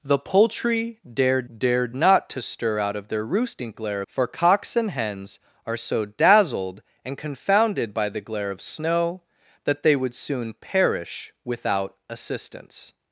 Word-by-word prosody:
The 140 Hz, 0 st, +3 dB
poultry 225 Hz, +6 st, +2 dB
dared 130 Hz, 0 st, +2 dB
dared 125 Hz, +1 st, +1 dB
not 185 Hz, +7 st, +5 dB
to 130 Hz, -, -4 dB
stir 110 Hz, -2 st, -1 dB
out 100 Hz, -1 st, 0 dB
of 105 Hz, 0 st, -7 dB
their 110 Hz, 0 st, -3 dB
roosting 190 Hz, -, -2 dB
glare; 105 Hz, -2 st, -4 dB
for 130 Hz, -2 st, -1 dB
cocks 180 Hz, -, +3 dB
and 230 Hz, -3 st, +1 dB
hens 105 Hz, -, -4 dB, 0.3 s
are -, -, -3 dB
so 110 Hz, -, -1 dB
dazzled 105 Hz, -, +4 dB, 0.2 s
and 135 Hz, +2 st, -6 dB
confounded 155 Hz, -, +1 dB
by 105 Hz, -1 st, 0 dB
the 105 Hz, -, -6 dB
glare 105 Hz, -1 st, -4 dB
of 95 Hz, -, -9 dB
snow 170 Hz, +2 st, -1 dB, 0.4 s
that 145 Hz, 0 st, 0 dB
they 155 Hz, -2 st, +6 dB
would 130 Hz, -3 st, -2 dB
soon 120 Hz, -5 st, -4 dB
perish 185 Hz, -, -1 dB
without 100 Hz, -5 st, -2 dB
assistance. 115 Hz, 0 st, -6 dB
130 Hz, 150 wpm, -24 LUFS, 105-170 Hz, 0.4 s, they